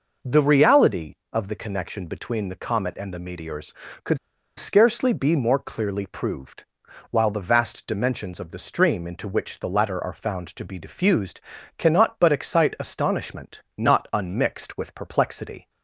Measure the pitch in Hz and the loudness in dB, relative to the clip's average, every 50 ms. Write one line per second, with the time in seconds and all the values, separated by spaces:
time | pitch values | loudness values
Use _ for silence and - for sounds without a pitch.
0 | _ _ _ _ _ 127 123 151 139 143 151 135 147 202 277 294 233 139 98 87 | _ _ _ _ _ 2 4 4 6 6 6 6 8 8 8 6 6 4 2 0
1 | 80 73 - _ _ _ - 117 107 98 110 - - 107 98 98 87 - - 101 | -6 -8 -12 _ _ _ -4 -4 -2 -2 -8 -6 -6 -4 -4 -4 -4 -4 -6 -8
2 | 92 82 87 - - - 120 110 104 92 90 _ - - 120 110 98 92 - - | -6 -6 -8 -10 -6 -4 -4 -2 -2 -4 -6 _ -4 -2 0 0 0 -2 -4 -4
3 | 101 98 90 90 87 90 90 82 80 80 76 76 73 - - - - - - - | -8 -8 -8 -8 -8 -8 -8 -8 -6 -6 -6 -8 -8 -12 -16 -18 -18 -18 -18 -14
4 | _ - 156 - _ _ _ _ _ _ _ - - - - 202 220 240 - - | _ -2 -2 -2 _ _ _ _ _ _ _ -6 -6 2 6 6 6 6 4 0
5 | - 254 214 135 131 147 165 147 117 113 131 139 _ - - - 110 101 98 101 | 0 0 0 2 2 2 2 2 2 2 0 0 _ -8 -6 -4 -2 -2 -2 -4
6 | 101 - - - - 110 87 69 67 - - - - _ _ _ _ _ - - | -6 -6 -6 -4 -4 -4 -4 -4 -8 -14 -18 -20 -20 _ _ _ _ _ -20 -20
7 | - _ - 113 113 107 101 104 92 87 117 117 117 - - - - - 110 98 | -14 _ 0 2 2 2 0 -2 0 4 4 4 4 2 -6 -10 -6 -4 -2 0
8 | 117 131 120 - - 92 87 - 92 82 - - - - - - 180 175 117 87 | 0 0 -2 -2 -6 -8 -8 -10 -10 -10 -10 -12 -12 -8 0 2 2 2 2 0
9 | 85 85 87 - - 101 95 107 - - - - - 92 92 104 107 104 95 85 | -4 -6 -8 -8 -8 -2 -2 -2 -2 -2 -10 -6 -6 0 0 0 0 0 -2 -4
10 | 71 87 92 - - 110 98 92 87 - - - 107 92 98 87 82 78 - - | -4 -6 -8 -6 -6 -4 -4 -4 -6 -10 -10 -12 -10 -10 -8 -10 -10 -14 -6 0
11 | 180 202 185 117 98 92 - - _ - - - - - _ - - 165 156 180 | 2 2 2 2 0 -4 -8 -14 _ -20 -18 -18 -20 -20 _ 0 2 4 4 4
12 | 220 - - _ 175 165 151 135 - - - 170 160 143 - - - - - - | 2 2 2 _ 4 4 4 2 -2 0 2 2 2 2 0 -4 -6 -6 -4 -2
13 | 147 170 202 139 - - - 78 71 _ - - _ _ _ - 113 139 139 - | -2 -2 -2 -2 -4 -6 -10 -10 -12 _ -18 -20 _ _ _ -2 2 2 2 2
14 | - - - 107 95 90 92 113 135 - - - - - - - 85 - _ - | 0 -2 -4 -2 -2 -2 -2 0 0 0 -2 -6 -12 -10 -8 -8 -8 -8 _ -12
15 | 98 - - - 131 - - - - - - - _ _ _ _ | -12 -2 2 2 2 2 0 -8 -8 -8 -10 -14 _ _ _ _